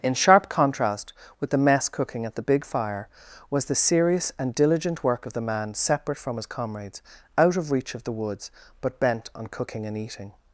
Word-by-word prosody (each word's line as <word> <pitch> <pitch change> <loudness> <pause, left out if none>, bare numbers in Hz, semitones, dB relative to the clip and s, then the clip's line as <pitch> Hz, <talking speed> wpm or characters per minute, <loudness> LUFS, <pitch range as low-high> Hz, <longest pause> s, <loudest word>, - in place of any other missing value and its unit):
In 130 0 +1
sharp 190 +8 +8
contrast 135 -9 0 0.3
with - - -5
the 145 - +3
mess 140 -1 +5
cooking 125 -4 -5
at 115 - -9
the - - -5
big 140 +1 +1
fire 105 -1 -5 0.4
was 140 -2 0
the 140 - -2
serious 170 +1 +4
and 130 -3 -3
diligent 165 +2 +2
work 125 -1 0
of 125 - -10
the 120 - -4
man 110 -1 -4
separate 145 +4 0
from 125 -3 -7
his 110 - -6
comrades, 105 -5 -9 0.4
out 175 +4 +6
of 160 -5 -3
reach 130 -2 -2
of 120 -1 -11
the 120 - -5
woods, 110 -3 -6 0.3
but 130 - -5
bent 115 -3 0
on 110 0 -10
cooking 110 -3 -8
and 105 0 -7
eating. 105 -2 -10
125 Hz, 205 wpm, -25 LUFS, 110-145 Hz, 0.4 s, sharp